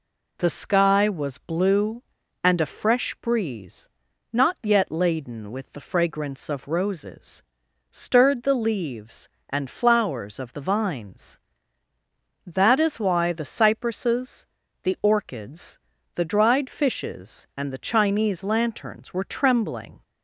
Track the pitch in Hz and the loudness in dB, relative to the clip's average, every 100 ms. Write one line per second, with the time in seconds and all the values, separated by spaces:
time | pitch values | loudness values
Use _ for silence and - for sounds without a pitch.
0 | _ _ _ _ 175 - - 196 196 196 | _ _ _ _ 0 0 2 4 4 4
1 | 208 175 143 - - 165 190 202 214 233 | 2 0 -4 -6 -6 0 2 2 0 -6
2 | _ _ _ _ 180 180 151 - 214 240 | _ _ _ _ 2 2 0 0 0 2
3 | - - 233 233 165 117 95 - - _ | -2 -6 -2 -2 -2 -6 -10 -12 -14 _
4 | _ _ _ 226 294 359 208 202 - 160 | _ _ _ 2 2 0 2 2 4 0
5 | 180 160 135 113 104 127 - 143 - 175 | 0 0 -4 -8 -6 -8 -10 -14 -4 0
6 | 170 156 147 135 - 143 - 170 202 175 | 0 -2 -6 -6 -6 -6 -2 -2 -2 -4
7 | 98 - - - _ _ _ _ _ - | -10 -12 -12 -12 _ _ _ _ _ -14
8 | - 247 269 262 277 262 226 208 156 117 | 2 6 6 4 0 2 2 0 -4 -6
9 | 107 - - _ - 143 135 - 240 233 | -10 -14 -14 _ -6 -4 -4 2 4 4
10 | 208 131 104 - 123 143 143 208 208 135 | 2 -2 -6 -8 -8 -6 0 0 0 -4
11 | 101 - - - _ _ _ _ _ _ | -8 -12 -12 -12 _ _ _ _ _ _
12 | _ _ _ _ - 190 202 262 320 - | _ _ _ _ -8 2 4 4 2 0
13 | 202 175 175 165 151 - 214 220 240 - | 0 2 0 -2 -4 2 2 2 -4 -2
14 | 240 240 254 - - _ _ _ 180 190 | -2 -2 -4 -12 -16 _ _ _ -4 0
15 | 208 214 - 117 104 160 - - _ _ | 2 2 0 -10 -10 -6 -8 -8 _ _
16 | _ - 165 208 220 269 269 - 277 - | _ -4 0 4 4 4 0 0 0 0
17 | 120 87 95 - - - 143 131 - 220 | -6 -8 -12 -14 -12 -6 -6 -4 0 2
18 | 208 202 214 180 196 220 233 - 117 - | 2 2 0 0 -2 0 0 -4 -12 -12
19 | - 180 190 - 269 247 185 120 101 85 | -8 -6 -6 0 2 2 0 -6 -8 -18
20 | _ _ | _ _